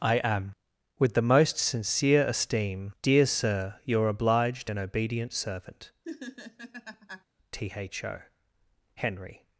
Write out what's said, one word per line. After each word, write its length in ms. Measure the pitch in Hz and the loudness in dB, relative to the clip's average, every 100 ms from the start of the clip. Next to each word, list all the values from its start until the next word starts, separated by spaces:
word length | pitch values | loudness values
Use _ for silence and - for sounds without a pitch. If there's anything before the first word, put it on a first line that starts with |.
I 140 | 123 120 | 2 2
am, 360 | 117 104 98 - _ _ _ _ | 2 -2 -4 -12 _ _ _ _
with 160 | 127 | 2
the 80 | 120 | 2
most 380 | 117 135 156 - | 6 6 6 2
sincere 640 | - 117 104 - 139 143 | -2 -2 -4 0 4 4
esteem, 720 | 123 113 - 113 104 95 98 - | 4 -2 -2 -2 -2 -4 -10 -4
Dear 240 | 135 139 135 | 4 6 4
Sir, 480 | - 113 101 95 - | 2 0 0 -4 -8
Your 220 | - 110 110 | -2 2 2
obliged 640 | 104 113 117 120 127 - | 2 2 4 2 -4 -6
and 100 | 104 | -6
obedient 540 | 95 113 110 117 120 | -4 -4 -2 -4 -6
servant, 580 | - - 92 - - - _ 330 - 254 247 240 _ 240 240 226 214 202 190 _ _ _ | -6 -6 -8 -12 -20 -20 _ -16 -14 -14 -16 -20 _ -20 -18 -20 -20 -20 -20 _ _ _
T 220 | - 101 104 | -10 -10 -8
H 300 | 98 - 104 | -10 -10 -10
O. 160 | 98 - _ _ _ _ _ _ - | -10 -14 _ _ _ _ _ _ -6
HENRY. 500 | 113 92 92 - _ | -4 -4 -12 -16 _